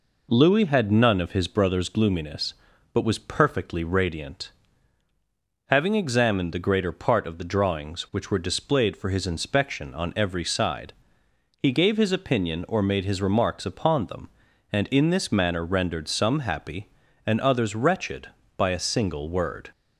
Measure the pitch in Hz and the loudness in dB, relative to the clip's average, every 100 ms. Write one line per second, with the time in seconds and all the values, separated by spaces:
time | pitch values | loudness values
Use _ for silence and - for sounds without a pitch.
0 | _ _ - 117 160 214 190 139 104 107 | _ _ 0 6 6 6 4 2 4 6
1 | 120 98 87 98 85 - 95 92 87 110 | 6 4 0 -2 0 2 2 2 0 2
2 | 107 87 76 76 - - _ _ _ 120 | 2 2 -4 -8 -8 -8 _ _ _ 0
3 | 110 101 - - 147 - - 85 82 92 | 0 -2 -4 2 2 2 -6 -6 0 0
4 | 92 80 69 - - _ _ _ _ _ | 0 -4 -12 -14 -16 _ _ _ _ _
5 | _ _ _ _ _ _ _ 135 175 214 | _ _ _ _ _ _ _ 2 2 -2
6 | 160 120 120 98 87 87 92 95 90 80 | 0 2 2 2 -2 -2 0 0 0 -4
7 | - 110 85 85 87 98 98 80 76 87 | 0 0 0 -10 -2 0 2 -2 -8 -12
8 | - 101 - 98 90 - - 139 107 - | -6 -8 -2 -4 -2 -6 -2 0 0 -2
9 | 95 95 90 82 - 139 135 - 71 78 | -2 -2 -2 -6 0 0 0 -8 -10 -6
10 | 85 - 101 90 82 - 101 69 - _ | -4 -2 -2 -2 -4 -2 -2 -4 -12 _
11 | _ _ _ _ _ _ 143 123 185 214 | _ _ _ _ _ _ 0 2 0 2
12 | 208 185 - 120 87 80 - 110 98 98 | 0 -2 -2 -2 0 -4 -2 0 2 0
13 | 95 95 98 107 98 - 98 - 160 156 | -2 -2 0 2 0 -2 -10 -4 0 0
14 | 90 - - _ _ _ _ 104 101 135 | -2 -10 -16 _ _ _ _ -2 2 2
15 | 160 185 - 104 87 85 85 92 90 82 | 4 2 0 0 2 0 -2 0 0 -4
16 | 78 - 104 151 117 76 - 78 - _ | -6 -2 0 0 -2 -6 -8 -12 -14 _
17 | _ _ - 110 135 123 110 107 143 185 | _ _ -2 0 2 0 -2 0 0 0
18 | - 65 - _ _ - 95 90 - 123 | -6 -12 -14 _ _ -2 -2 0 -2 -2
19 | 98 76 78 90 82 50 - _ _ | -2 -4 -4 -2 -2 -6 -16 _ _